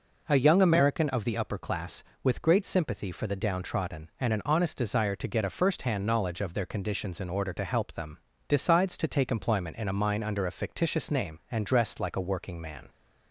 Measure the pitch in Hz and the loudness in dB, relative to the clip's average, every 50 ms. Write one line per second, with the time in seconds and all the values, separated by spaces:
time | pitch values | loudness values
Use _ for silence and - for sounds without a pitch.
0 | _ _ _ _ _ - 147 135 123 147 170 196 196 175 156 135 139 143 - - | _ _ _ _ _ 2 2 6 6 6 8 8 6 6 6 6 6 4 4 2
1 | 156 143 - 117 95 120 110 117 110 _ - - - - 98 82 82 85 - - | 0 0 0 -2 -2 -2 -2 -2 -2 _ -4 -6 -4 -4 -4 -4 -4 -6 -6 -8
2 | - - _ _ _ 131 120 - - 160 170 202 - - - 190 156 - 123 - | -10 -14 _ _ _ 0 0 2 4 4 4 4 4 2 0 0 0 0 -4 -4
3 | - 92 87 - 120 98 98 95 107 104 92 92 90 - - 104 92 87 80 78 | -4 -6 -4 -4 -4 -4 -2 -2 0 0 0 -2 -2 -2 -2 -2 -2 -2 -6 -8
4 | 80 - _ _ 131 117 110 104 - 143 151 175 180 160 - - 123 104 - 117 | -10 -12 _ _ 0 0 0 0 0 0 2 2 2 0 0 -2 -2 0 0 0
5 | 107 104 98 - - 107 98 113 101 95 - - 175 196 - - - 127 107 101 | 0 0 -2 -2 -4 -2 0 0 0 0 0 0 0 0 0 0 -2 -2 -2 0
6 | 98 107 117 113 98 90 85 - 101 87 87 107 92 _ - 104 92 107 101 - | 0 0 0 2 0 0 -2 -4 -6 -4 -2 -4 -4 _ -4 -4 -2 -2 -4 -2
7 | - 92 87 - 95 87 87 101 98 92 87 - 98 - - 117 107 - - - | -4 -4 -4 -4 -4 -2 -2 -2 -2 -2 -2 -4 -4 -2 -2 -2 -2 -2 -6 -8
8 | 78 78 78 - _ _ _ _ _ _ 147 135 - - 165 175 190 180 - - | -8 -8 -10 -16 _ _ _ _ _ _ 0 0 4 4 4 4 2 0 -2 -4
9 | - 147 - 143 131 - 117 107 - - 110 98 87 82 - - 110 101 95 101 | -4 -2 0 0 0 0 -2 -2 0 0 0 0 0 -4 -6 -4 -4 -2 0 0
10 | 104 104 104 107 110 107 104 101 95 90 - - 107 - _ - 170 160 - 156 | 0 0 0 0 -2 -2 0 0 -2 -2 -2 -4 -6 -6 _ -2 -2 0 0 -2
11 | - - 151 135 104 82 80 - _ _ 123 113 104 - 127 120 110 - - - | -2 0 -2 -2 -2 -4 -10 -16 _ _ -4 -2 0 2 2 2 2 2 -2 -4
12 | 101 90 - 95 92 90 98 87 - - 87 82 82 80 76 67 - - _ _ | -4 -4 -2 -4 -2 -2 -2 -2 -4 -6 -8 -8 -8 -8 -10 -12 -16 -18 _ _
13 | _ _ _ _ _ _ | _ _ _ _ _ _